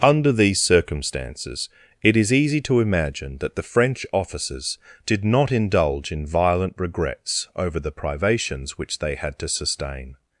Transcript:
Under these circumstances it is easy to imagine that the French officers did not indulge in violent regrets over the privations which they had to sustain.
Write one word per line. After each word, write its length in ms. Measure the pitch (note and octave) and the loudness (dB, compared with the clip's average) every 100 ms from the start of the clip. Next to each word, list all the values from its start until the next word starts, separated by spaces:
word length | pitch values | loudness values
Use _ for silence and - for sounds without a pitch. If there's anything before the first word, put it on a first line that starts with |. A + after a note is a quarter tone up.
Under 300 | C#3 D3+ C#3+ | 6 6 4
these 280 | A2+ G2+ G2 | 4 4 4
circumstances 1080 | - F2 - D2+ - C2+ B1+ - - B1 - _ _ _ | 4 4 4 -6 -6 -8 -10 -12 -12 -12 -12 _ _ _
it 160 | G#2+ A2 | 4 4
is 160 | G#2 | 4
easy 280 | C3+ D3 D3+ | 2 2 -2
to 180 | C3+ B2 | 2 2
imagine 580 | A2 F2+ D2+ C#2 C#2 C2+ | 4 2 0 -4 -12 -8
that 180 | D2+ | -6
the 80 | - | -6
French 420 | - A#2+ B2 B2+ - | 0 2 2 0 -2
officers 680 | F#2+ F#2 D#2+ - C2+ - - - - | -2 -2 -8 -8 -8 -10 -10 -16 -16
did 180 | - G#2+ | -2 0
not 280 | G#2 B2 C#3+ | 4 4 4
indulge 600 | B2 G#2 F#2+ D#2 C#2 C#2 | 0 2 4 2 0 -6
in 140 | D#2 | -6
violent 480 | D2+ E2 F2+ F2+ F#2+ - | -2 2 4 2 -2 -4
regrets 720 | F2+ F2+ D2 - - - - | -6 -2 -4 -4 -6 -6 -6
over 240 | - F2+ D#2+ | -6 -4 -4
the 120 | D2+ | -6
privations 840 | - D2+ D2 G2 A#2 - C2+ C2+ - | -6 -6 -2 0 0 -2 -8 -10 -10
which 200 | D2+ - | -10 -6
they 180 | D#2 | -6
had 220 | C#2 D2+ - | -4 -8 -8
to 80 | D#2 | -8
sustain. 680 | - D2+ - C#2 C2+ C2 C2 _ _ | -6 -6 -6 -8 -8 -14 -18 _ _